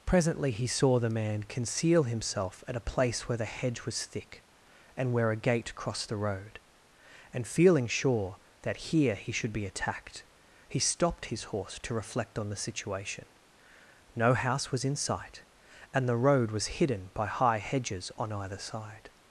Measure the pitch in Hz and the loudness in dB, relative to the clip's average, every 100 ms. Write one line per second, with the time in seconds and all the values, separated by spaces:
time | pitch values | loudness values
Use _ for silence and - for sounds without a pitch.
0 | - 185 165 - 143 104 123 - 135 127 | 4 4 4 2 -2 0 -2 4 4 6
1 | 117 113 107 107 104 - 117 - 165 170 | 4 0 0 -2 -4 -4 -4 0 4 4
2 | 127 113 - - - - - 123 - - | 4 -2 -2 -2 -4 -6 -8 -6 -2 0
3 | 127 - - 117 107 - 131 117 - - | 2 0 -4 -2 -4 -2 -4 -4 -6 -6
4 | - 104 - - - - - - - - | -8 -10 -12 -20 -20 -20 -20 -20 -14 -4
5 | 131 120 113 110 127 120 - - - 107 | 0 2 2 2 2 2 0 -6 -6 -6
6 | - 107 104 95 104 - _ _ _ - | -4 -2 -2 -2 -8 -16 _ _ _ -20
7 | - - - 127 117 - 180 160 117 - | -20 -20 -10 -8 -2 6 6 6 2 0
8 | 139 117 95 - - - 117 101 - 160 | 2 2 -2 -8 -20 -10 -6 -6 0 2
9 | 135 98 - 110 117 110 98 - - - | 4 2 -4 -4 -4 -4 -6 -4 -4 -6
10 | - - - - - - - 139 - - | -12 -18 -18 -20 -20 -20 -6 0 0 2
11 | 170 - - 117 - 107 92 - - 113 | 0 0 -8 -8 -4 -6 -6 -10 -6 -6
12 | - 127 107 - 104 101 - - - 95 | -2 -4 -4 -6 -6 -6 -6 -6 -6 -6
13 | 98 - - - _ _ - - - - | -6 -10 -14 -20 _ _ -20 -20 -20 -20
14 | - 117 117 120 127 139 - 127 135 143 | -12 2 4 6 2 0 0 -2 0 -2
15 | - 92 - - - _ - - - 135 | -2 -2 -4 -16 -20 _ -20 -20 -4 0
16 | 123 117 131 139 113 110 - - 160 101 | 2 4 6 6 4 0 -4 0 0 0
17 | 95 - 104 - 127 110 - 139 120 92 | -6 -4 -4 2 2 2 0 -2 -2 -6
18 | - - 110 104 98 98 - 110 107 107 | -8 -8 -6 -4 -6 -8 -8 -10 -10 -16
19 | - _ _ | -20 _ _